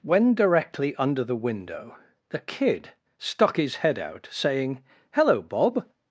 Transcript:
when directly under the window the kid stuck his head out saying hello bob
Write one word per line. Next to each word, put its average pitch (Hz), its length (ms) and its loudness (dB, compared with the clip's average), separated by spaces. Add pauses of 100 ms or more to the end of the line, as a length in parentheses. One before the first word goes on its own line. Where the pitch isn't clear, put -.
when 214 300 4
directly 170 600 2
under 135 280 0
the 120 120 -2
window 104 600 -6 (340)
the 151 100 -8
kid - 540 -2 (260)
stuck - 380 0
his 143 200 -2
head - 220 0
out 80 320 -10
saying 135 520 -2 (280)
hello 214 320 2
bob 135 420 0 (240)